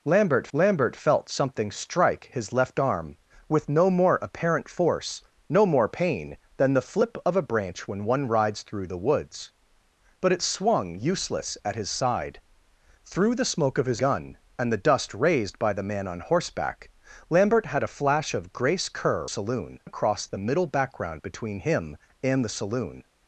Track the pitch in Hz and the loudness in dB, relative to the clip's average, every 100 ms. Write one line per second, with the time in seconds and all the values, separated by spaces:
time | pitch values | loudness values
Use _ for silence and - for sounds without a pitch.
0 | 147 185 202 123 - 139 196 175 113 - | 4 4 6 2 2 2 4 4 0 2
1 | 156 131 - - 135 - 104 - - 170 | 2 2 0 -2 -2 -2 -4 -6 -6 2
2 | 156 78 - 131 101 120 127 - 135 92 | 2 2 -8 -10 -2 0 0 0 0 -2
3 | 78 71 _ - _ 151 - 147 190 180 | -6 -14 _ -20 _ -2 2 2 4 4
4 | 180 139 101 - 170 156 - - 170 85 | 4 2 -2 -4 -2 -2 -4 -2 0 0
5 | - - _ _ _ 165 208 139 104 - | -6 -12 _ _ _ 2 4 4 2 0
6 | 175 107 73 69 _ - 135 135 - 190 | -2 -2 -6 -14 _ 0 4 4 0 0
7 | 226 - 180 180 147 113 95 - - 101 | 0 0 0 0 0 -2 -2 -8 -8 -6
8 | 104 131 135 113 107 101 - 104 90 90 | -2 -2 2 2 2 -2 -10 -8 -6 -4
9 | 107 131 73 - - _ _ _ _ _ | 0 0 -2 -14 -18 _ _ _ _ _
10 | _ _ 185 - - - 196 185 92 87 | _ _ 0 2 -2 -2 2 2 0 -4
11 | 131 190 - 92 - - 104 101 95 - | -2 -2 -4 -6 -6 -6 -4 -4 -6 -2
12 | 127 110 73 - _ _ _ _ _ _ | -2 -2 -6 -12 _ _ _ _ _ _
13 | - 160 214 247 247 - 139 147 127 107 | -8 0 0 0 -2 0 0 0 -2 0
14 | 131 104 71 - _ - 123 107 151 131 | 0 0 -4 -16 _ -4 -2 2 4 2
15 | - 101 151 151 98 - 110 101 98 101 | 0 0 2 2 -2 0 0 0 -4 -4
16 | 95 87 - 170 - - 71 - - _ | -4 -8 0 0 0 -4 -6 -6 -20 _
17 | - - - 165 202 226 - 139 107 - | -20 -20 0 2 4 2 2 -4 -4 -2
18 | 139 147 - 110 90 - 123 180 - - | 0 0 0 -6 -6 -2 0 0 -4 -2
19 | 160 98 69 - 101 123 69 - - - | 0 0 -4 -6 -4 -4 -6 -14 -16 -2
20 | 113 104 - 98 104 151 175 143 131 - | 0 0 -6 -6 -2 -2 0 -2 -4 -4
21 | 90 78 98 - 113 101 147 147 78 71 | -8 -6 -12 -8 -8 -4 -2 -2 -2 -12
22 | _ _ 131 135 110 - 101 123 95 64 | _ _ 0 0 -2 -4 -4 -4 -6 -10
23 | _ _ | _ _